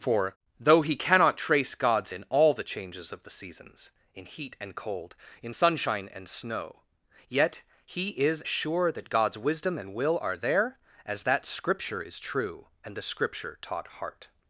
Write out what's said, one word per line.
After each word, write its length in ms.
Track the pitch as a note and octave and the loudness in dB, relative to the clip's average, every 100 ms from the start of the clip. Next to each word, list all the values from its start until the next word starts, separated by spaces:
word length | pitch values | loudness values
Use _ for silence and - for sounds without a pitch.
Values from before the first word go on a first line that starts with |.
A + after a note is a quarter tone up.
For, 340 | C3 A2 F#2+ _ _ _ | 2 2 0 _ _ _
though 220 | A#2+ D#3+ | 6 8
he 140 | D3 | 6
cannot 420 | C#3+ - F#3 D#3+ - | -2 4 6 6 4
trace 380 | - D3 B2+ | 2 2 2
God's 360 | - B2+ A2 G2 | 2 4 4 0
in 100 | F#2 - | -10 0
all 240 | C3+ D#3+ | 6 6
the 100 | B2 | 6
changes 480 | - - F#2 F2+ E2+ | -4 -6 -8 -10 -12
of 120 | F2+ | -12
the 60 | - | -10
seasons, 600 | - F#2 E2 - - - _ _ | -10 -10 -14 -18 -18 -20 _ _
in 100 | - | -18
heat 300 | F2+ - C3+ - | -16 -14 -14 -12
and 140 | G2+ | -12
cold, 420 | - A2 F#2+ F2 - - - | -8 -6 -6 -6 -18 -20 -14
in 100 | A#2 | -8
sunshine 580 | A#2 E3+ D#3+ - G#2 G2 | 2 2 4 0 -2 -4
and 160 | F#2+ F#2+ | -12 -10
snow, 520 | - A#2 A2 E2 - _ _ _ _ _ | -8 -6 -6 -6 -14 _ _ _ _ _
yet 340 | B2+ E3+ - _ _ _ | 0 0 0 _ _ _
he 240 | E3+ G3 | -6 -6
is 320 | - C#3+ D#3 - | 0 0 0 -4
sure 460 | - D3+ E3+ F3 | -4 -2 0 0
that 160 | A#2 - | -2 0
God's 280 | A2+ G#2+ G#2+ | 2 2 0
wisdom 400 | B2 D#3+ F#3 D#3+ | -2 0 -2 -4
and 160 | G2 | -6
will 240 | G2+ C#3+ E3+ | -2 0 0
are 180 | G2 F2+ | -2 -2
there 420 | A#2+ E3+ A#3+ - _ - | 0 2 0 -6 _ -18
as 180 | - G#2 | -8 -4
that 220 | B2+ C3+ | 0 0
Scripture 560 | - - - G3 - G2+ | 0 -4 -2 -2 -2 -6
is 180 | F2 - | -6 -10
true 480 | - C3+ G#2+ E2 - _ | -4 -4 -4 -6 -16 _
and 100 | G#2+ | -12
the 60 | G2+ | -8
Scripture 580 | - - B2 - E2 D2 | -6 -2 -2 -2 -10 -12
taught 260 | - F2 - - | -6 -6 -6 -10
heart. 300 | E2 _ - _ | -10 _ -20 _